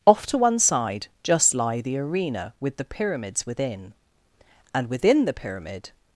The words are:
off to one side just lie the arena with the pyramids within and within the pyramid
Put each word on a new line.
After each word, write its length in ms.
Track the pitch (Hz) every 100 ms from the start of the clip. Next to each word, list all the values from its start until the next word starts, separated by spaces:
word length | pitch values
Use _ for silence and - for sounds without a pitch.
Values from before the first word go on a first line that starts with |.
| -
off 180 | 214
to 120 | - 277
one 200 | 240 233
side 500 | - 135 113 101 - _
just 300 | - 165 -
lie 260 | 127 117 117
the 180 | 123 135
arena 560 | 143 185 175 107 92 _
with 180 | 139 -
the 60 |
pyramids 640 | 135 - 208 147 101 -
within 480 | - 120 135 98 95 _ _ _ _ _ _ _ _
and 160 | 131 120
within 360 | 127 190 302
the 80 | 208
pyramid 580 | - 104 95 80 95 - _ _